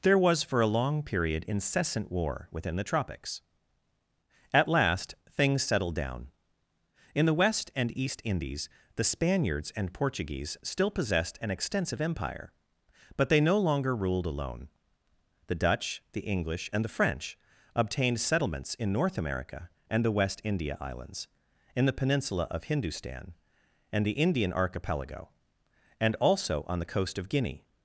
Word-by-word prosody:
There 195 0 +7
was 175 -4 +6
for 130 -5 +2
a 110 -2 +4
long 140 +6 +1
period 80 - -1
incessant 110 - -1
war 85 -7 -3
within - - -5
the - - -1
tropics. - - -3 1.1
At - - +7
last - - +3
things 140 -2 +3
settled 85 -9 +1
down. 65 -2 -5 0.9
In 150 +2 +5
the 160 - +5
West 190 +7 +3
and 125 -3 -1
East 130 +1 -2
Indies 80 - -3 0.3
the - - 0
Spaniards 165 - +2
and 95 -4 -3
Portuguese 80 - -3
still 190 +2 0
possessed 85 - 0
an 110 - -3
extensive 165 - -2
empire; 160 +1 -4 0.6
but 135 - +3
they 155 -2 +7
no 175 +7 +5
longer 140 -8 +2
ruled 90 -5 0
alone. 70 -5 -6 0.8
The - - -2
Dutch, - - +1
the - - -4
English, 90 -4 -3
and 105 +2 +2
the 115 - -7
French - - 0 0.4
obtained 120 +1 +2
settlements 100 - +1
in 105 -4 -2
North 185 - +1
America 70 +5 -5 0.2
and 115 +1 +2
the 115 - +3
West 95 -2 +1
India 85 -9 -2
Islands, 65 -2 -9 0.5
in 125 - +4
the 135 - +1
peninsula 135 -10 +1
of 85 0 -5
Hindustan, 90 - -4 0.6
and 105 0 +1
the 105 +5 -1
Indian 145 - +3
Archipelago; 90 -6 -3 0.7
and 110 0 +3
also 195 0 +2
on 90 0 -2
the 85 - -7
coast 95 -1 -1
of 100 -1 -6
Guinea. 135 -6 -1
105 Hz, 150 wpm, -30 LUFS, 85-140 Hz, 1.1 s, There